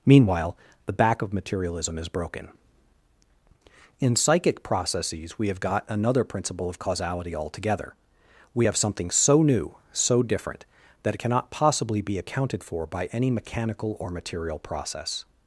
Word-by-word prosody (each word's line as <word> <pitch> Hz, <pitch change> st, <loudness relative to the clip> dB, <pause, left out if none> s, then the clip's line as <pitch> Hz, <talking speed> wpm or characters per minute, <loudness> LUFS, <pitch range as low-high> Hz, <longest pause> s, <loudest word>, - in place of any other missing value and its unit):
Meanwhile, 95 Hz, -, +8 dB, 0.3 s
the 105 Hz, -, -4 dB
back 115 Hz, +3 st, +4 dB
of 105 Hz, -2 st, -5 dB
materialism 85 Hz, -4 st, -3 dB
is 85 Hz, +1 st, -7 dB
broken. 85 Hz, -3 st, -7 dB, 1.5 s
In 125 Hz, -4 st, +3 dB
psychic 155 Hz, +9 st, +4 dB
processes 80 Hz, +1 st, -2 dB
we 110 Hz, -, -1 dB
have 95 Hz, -2 st, -3 dB
got 100 Hz, +2 st, -1 dB
another 115 Hz, +3 st, +2 dB
principle 90 Hz, -3 st, -5 dB
of 90 Hz, -, -10 dB
causality 90 Hz, -1 st, -3 dB
altogether. 75 Hz, 0 st, -4 dB, 0.6 s
We 120 Hz, -1 st, +3 dB
have 105 Hz, -, +3 dB
something 100 Hz, -5 st, +1 dB
so 145 Hz, -, +7 dB
new, 135 Hz, -9 st, +2 dB, 0.2 s
so 125 Hz, 0 st, +4 dB
different, 110 Hz, -5 st, -4 dB, 0.4 s
that 105 Hz, -1 st, -1 dB
it -, -, -8 dB
cannot 120 Hz, +3 st, 0 dB
possibly 120 Hz, -9 st, +2 dB
be 100 Hz, -1 st, -4 dB
accounted 125 Hz, +4 st, -3 dB
for 80 Hz, -1 st, -6 dB
by 90 Hz, 0 st, -5 dB
any 125 Hz, +3 st, +1 dB
mechanical 110 Hz, -1 st, -4 dB
or -, -, -6 dB
material 85 Hz, -2 st, -6 dB
process. -, -, -6 dB
105 Hz, 145 wpm, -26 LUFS, 90-120 Hz, 1.5 s, Meanwhile